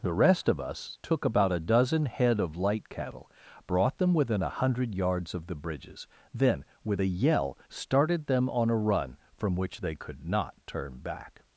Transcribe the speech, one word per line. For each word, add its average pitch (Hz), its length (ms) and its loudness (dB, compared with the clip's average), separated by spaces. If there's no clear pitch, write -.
The 87 100 0
rest 139 360 4
of 82 100 2
us - 440 -8
took - 220 -2
about 107 260 4
a 87 80 2
dozen 127 480 2
head 120 320 2
of 82 160 -2
light 101 340 0
cattle, - 400 -10
brought 92 320 2
them 180 160 4
within 117 260 2
a 78 80 0
hundred 123 460 0
yards 90 400 0
of 82 100 -6
the 85 100 -6
bridges, 76 520 -8
then 110 320 2
with 101 180 0
a 95 60 2
yell 92 600 0
started 156 600 0
them 127 220 2
on 117 200 0
a 117 60 2
run 90 420 0
from 95 200 -2
which 92 240 -4
they 82 160 -4
could 69 280 -12
not 92 300 -2
turn 69 300 -8
back. 73 440 -10